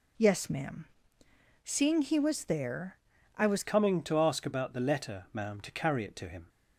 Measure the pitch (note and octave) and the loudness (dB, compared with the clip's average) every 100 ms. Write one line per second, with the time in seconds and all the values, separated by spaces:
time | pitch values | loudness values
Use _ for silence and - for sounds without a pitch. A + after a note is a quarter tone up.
0 | _ _ G#3+ F#3 - D3 - - D#3 _ | _ _ 4 4 -4 -6 -6 -12 -16 _
1 | _ _ _ _ _ _ - - C#4+ D#4+ | _ _ _ _ _ _ -8 0 2 2
2 | C#4 D#4 D4 D4 - D#3+ B2 C#3 F#3 - | 2 2 2 -2 -2 -2 -2 -6 -10 -14
3 | _ _ _ - G#3 G3+ - G#3+ G#3 F3+ | _ _ _ 0 2 2 2 2 4 2
4 | C#3 D#3 D#3+ C#3 D3 C3 C3 B2+ B2+ D3 | 2 4 4 2 -4 -4 -4 -2 0 0
5 | - G2 - A2 G#2 G2+ - - E3 C3+ | -4 -10 -8 -6 -6 -8 -12 -4 -2 0
6 | G2 - F2+ F2 E2 _ _ | -4 -8 -12 -12 -16 _ _